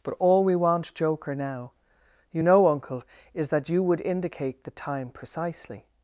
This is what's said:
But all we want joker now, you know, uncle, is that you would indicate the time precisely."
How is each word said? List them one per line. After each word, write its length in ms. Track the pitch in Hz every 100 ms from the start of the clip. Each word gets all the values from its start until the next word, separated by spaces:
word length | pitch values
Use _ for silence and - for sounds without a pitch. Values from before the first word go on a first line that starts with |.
But 120 | - -
all 260 | 180 190
we 120 | 190
want 400 | 180 170 170 165
joker 400 | - 160 156 -
now, 380 | 139 139 131 123 _ _ _ _ _ _
you 100 | 160
know, 280 | 165 190 185
uncle, 360 | 147 - 127 - - _
is 160 | 175 147
that 180 | 151 143
you 160 | 175
would 160 | 185 170
indicate 640 | - 180 175 - 135 -
the 60 | -
time 400 | - - 139 127
precisely." 760 | - - - 170 160 - 104 _ _